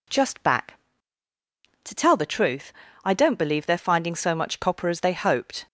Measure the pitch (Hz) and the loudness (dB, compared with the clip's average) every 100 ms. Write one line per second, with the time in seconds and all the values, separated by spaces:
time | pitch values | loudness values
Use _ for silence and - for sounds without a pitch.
0 | _ - 262 - 156 123 - - _ _ | _ 0 0 0 0 0 -4 -20 _ _
1 | _ _ _ _ _ _ _ _ - - | _ _ _ _ _ _ _ _ -16 0
2 | 311 330 - - 175 135 - - - - | 2 2 0 0 -2 -2 -12 -20 -20 -8
3 | 190 190 311 233 151 151 - 170 - 170 | -2 2 2 2 0 0 0 -2 2 0
4 | 165 170 180 165 - - 190 180 175 170 | 0 -4 -2 -2 -4 -2 -2 -2 -4 0
5 | 180 175 196 127 - - - | -2 0 0 0 -2 -16 -16